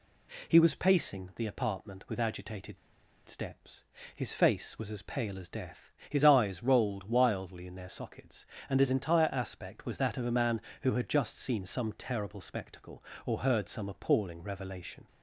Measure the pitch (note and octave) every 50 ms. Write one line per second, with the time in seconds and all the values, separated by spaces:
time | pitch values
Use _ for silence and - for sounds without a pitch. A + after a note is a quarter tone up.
0 | _ _ _ _ _ _ - - - - - E3 D#3 E3 - - - F#3 G3 E3+
1 | - - - F#2+ F#2+ F2+ - - A#2 G#2+ - - C3 A2+ G2 F#2 _ G#2 F#2+ F#2+
2 | - - A#2 A2 A#2 A2+ A2 - G2+ - A2+ G2 - - G2 _ _ _ _ _
3 | _ _ _ _ _ - - - G#2+ F2+ - _ _ - - - _ _ _ -
4 | - - - - C3 - - - F3+ D3 G#2+ F2+ - - - - A2 G2 G#2+ G2
5 | - - - C#3 A#2 G2+ F#2+ F#2+ F#2 - - A2+ F#2 F2+ - - - - _ _
6 | - - - C#3+ C#3+ D3+ C#3+ B2+ A2 G2+ F#2 - A2+ B2 C3+ B2 A2 G#2 G2 G2
7 | F#2+ G2+ A#2 B2 B2+ A#2+ G#2 F#2+ F#2+ F2 F#2 F2 F2+ F#2 F2+ F#2 F2+ F#2 - -
8 | B2+ - - - - - - - - _ - - - - C3+ C3 C#3 C3 C3 C3
9 | - D3+ E3+ E3 D#3+ - - C3 A#2 - - _ F#2+ F#2 G#2+ - - B2+ A2 -
10 | C#3 A#2+ - C3+ A#2+ A#2+ A#2+ B2 A#2+ A#2 A#2 A2 - - - - - C3 G#2+ B2
11 | A#2+ - - D3 A#2+ - - - - - B2 G#2 F#2 - - C3 A#2 A2 G#2 -
12 | - - B2 A2 G#2 F#2+ - G2+ - - - A2+ - - - - - - D2 -
13 | _ - - - - - A2+ F2 F2 C3+ B2 A2 G2 - - A#2 G2+ G2+ G2 _
14 | - - D3+ A2+ G2+ F2+ E2+ E2 E2 G#2 G2 - G2 F#2+ F#2+ F#2 F2+ - - -
15 | - _ _ _